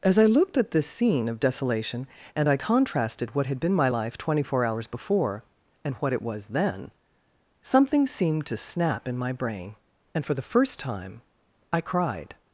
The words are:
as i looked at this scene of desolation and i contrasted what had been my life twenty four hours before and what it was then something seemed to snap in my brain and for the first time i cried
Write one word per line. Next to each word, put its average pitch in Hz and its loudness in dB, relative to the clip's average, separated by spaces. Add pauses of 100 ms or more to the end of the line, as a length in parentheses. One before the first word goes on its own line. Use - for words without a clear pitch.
as 190 4
i 220 8
looked 254 4
at 233 0
this 156 2
scene 143 0
of 113 -4
desolation 123 0 (280)
and 151 2
i 143 4
contrasted 139 0
what 139 0
had 131 -4
been 170 0
my 147 4
life 117 -2
twenty 151 0
four 127 0
hours 113 -4
before 120 -2 (400)
and 135 -2
what 139 -2
it 123 -2
was 107 -8
then 113 -4 (720)
something 277 4
seemed 160 -2
to 113 -4
snap 160 -2
in 123 -4
my 127 -2
brain 107 -6 (360)
and 151 -2
for 156 -2
the 131 -2
first - 2
time 104 -8 (500)
i 170 0
cried 147 -4 (180)